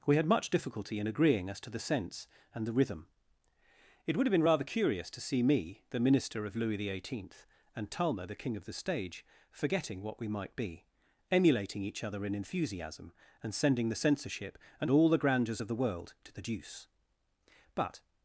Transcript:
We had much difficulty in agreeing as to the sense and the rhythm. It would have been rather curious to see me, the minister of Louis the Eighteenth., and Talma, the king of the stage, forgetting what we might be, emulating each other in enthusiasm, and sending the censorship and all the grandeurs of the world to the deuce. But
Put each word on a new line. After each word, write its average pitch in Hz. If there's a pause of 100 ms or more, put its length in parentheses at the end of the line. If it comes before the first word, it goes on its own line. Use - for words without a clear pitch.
We 143
had 156
much 196
difficulty 113
in 104
agreeing 110
as 98
to -
the 113
sense - (280)
and 110
the 113
rhythm. 117 (1000)
It 151
would 254
have 247
been 165
rather 151
curious 135
to -
see 127
me, 110
the 123
minister 120
of 95
Louis 110
the 101
Eighteenth., 95 (300)
and 107
Talma, 120
the 101
king 113
of 101
the 104
stage, 107 (260)
forgetting 123
what 107
we 113
might 104
be, 92 (440)
emulating 123
each 101
other 101
in 101
enthusiasm, 98 (320)
and 110
sending 123
the 104
censorship 131 (220)
and 110
all 160
the 160
grandeurs 123
of 107
the 113
world 95 (100)
to -
the -
deuce. - (840)
But - (220)